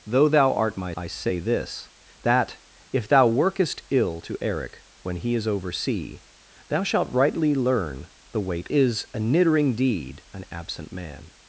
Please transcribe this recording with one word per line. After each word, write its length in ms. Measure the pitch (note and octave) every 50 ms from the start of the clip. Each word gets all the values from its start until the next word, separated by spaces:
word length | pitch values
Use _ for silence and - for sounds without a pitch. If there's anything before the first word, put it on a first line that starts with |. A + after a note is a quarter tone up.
| _
Though 220 | G#2+ A2+ C3 D3+
thou 260 | D3+ D3 D3+ C#3 C3+ B2+
art 240 | G#2 A2 A2 -
my 160 | F#2+ F#2 F2+ E2+
I 120 | E2+ F2
say 320 | F2 - - - A2+ F#2 F2
this, 500 | E2+ A2 A#2+ F#2+ C2+ - - - - - - - - - - -
that, 360 | - A#2+ A#2+ B2+ A#2+ - - - - - - - - -
if 160 | - C3 G#2+ -
thou 180 | C#3+ C3+ C3
workest 560 | A#2 A2+ B2+ D#3+ F#3+ - - F3+ - - - - -
ill 300 | C#3+ B2+ A2 F2+ E2 E2
to 160 | - - A2+ -
Eric 420 | - G#2+ F#2+ D#2 C2+ B1 - - - - - -
when 140 | - F#2 F2+
he 180 | E2+ F2 A#2+ A#2+
is 120 | A#2 G#2
over 260 | A2 G#2 G2 F2+ F2+
sea, 500 | E2+ - - C3+ A#2 F#2+ D2+ G#1 A1+ - - - - _ _ - - - - _
thou 140 | C#3+ E3
shalt 280 | G3 - - F#3+ E3+ -
rightly 440 | A#2+ B2+ C3+ D3+ - E3 D#3+ D3+ C#3+
learn 540 | C3+ A#2+ B2+ C3 A2 F2 D2+ C2+ C2+ E2 - - - - -
the 80 | - A2
weight 280 | G2 F#2 F2 E2+ E2+ -
is 360 | C3+ D3 C3+ B2 A2+ - - - -
a 60 | A2
niddering 560 | G#2+ A2+ C3+ F3 F3+ E3 D#3 D#3 D3+ C3+ A#2
deed 480 | G#2+ C3 C3 A2 E2+ C2+ C2+ C#2 D#2+ - - -
an 120 | F#2+ F#2 -
absent 420 | E2+ E2+ E2+ - - - D#2+ D#2 F#2
man." 380 | F#2 F2 D#2+ D2 C2+ - E2 - - -